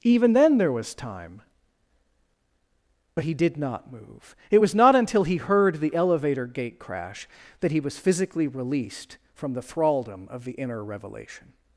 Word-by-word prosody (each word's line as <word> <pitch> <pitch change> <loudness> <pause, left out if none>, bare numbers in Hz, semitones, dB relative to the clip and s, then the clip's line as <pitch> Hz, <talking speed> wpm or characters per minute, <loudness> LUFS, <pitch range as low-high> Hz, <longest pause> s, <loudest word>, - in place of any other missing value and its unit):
Even 240 -1 +5
then 285 +2 +6
there 180 - +2
was 115 -3 -6
time. 95 - -14 1.7
But 165 - -4
he 160 +2 -3
did 165 0 -1
not 140 -2 -7
move. 110 -4 -21 0.2
It 210 - +8
was 210 -1 +3
not 255 +4 +8
until 225 -5 +3
he 180 +1 -1
heard 195 -3 +2
the 155 +1 -3
elevator 150 -7 0
gate 120 -2 -9
crash - - -12 0.3
that 175 -3 -1
he 155 - +1
was 145 -1 -7
physically 185 -4 -1
released 130 -4 -7 0.2
from 140 -4 -8
the 125 - -7
thraldom 125 - -3
of 125 -1 -13
the 125 - -10
inner 120 -6 -8
revelation. 105 -1 -15
150 Hz, 165 wpm, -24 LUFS, 125-185 Hz, 1.7 s, It